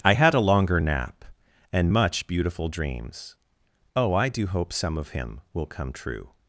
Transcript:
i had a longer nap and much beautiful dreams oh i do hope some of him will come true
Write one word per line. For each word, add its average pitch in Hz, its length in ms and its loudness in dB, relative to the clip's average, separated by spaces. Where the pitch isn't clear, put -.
i 101 100 6
had 151 220 6
a 139 60 4
longer 98 400 4
nap 76 460 -2
and 87 220 4
much 104 360 2
beautiful 85 420 -2
dreams 67 680 -8
oh 120 180 0
i 104 160 2
do 113 180 -2
hope 90 260 -4
some 80 240 -4
of 76 140 -8
him 60 280 -8
will 78 140 -4
come 65 260 -8
true 53 420 -10